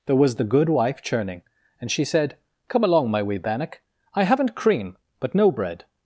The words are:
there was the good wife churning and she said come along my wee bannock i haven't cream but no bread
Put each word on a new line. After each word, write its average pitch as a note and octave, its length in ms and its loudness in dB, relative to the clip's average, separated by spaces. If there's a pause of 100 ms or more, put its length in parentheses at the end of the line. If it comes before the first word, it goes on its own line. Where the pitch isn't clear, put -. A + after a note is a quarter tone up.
there C#3 80 2
was C3 200 4
the A#2 80 -2
good C3+ 260 2
wife C3+ 320 0
churning F#2+ 420 -6 (360)
and A#2+ 120 -8
she D3+ 120 -2
said D3 340 -2 (300)
come A#3 160 0
along E3 280 2
my G#2+ 100 0
wee G2+ 160 -2
bannock A2 440 -6 (320)
i G3+ 100 0
haven't B3+ 320 0
cream B2 420 -2 (220)
but - 160 -6
no G3+ 160 4
bread F#2 340 -6 (200)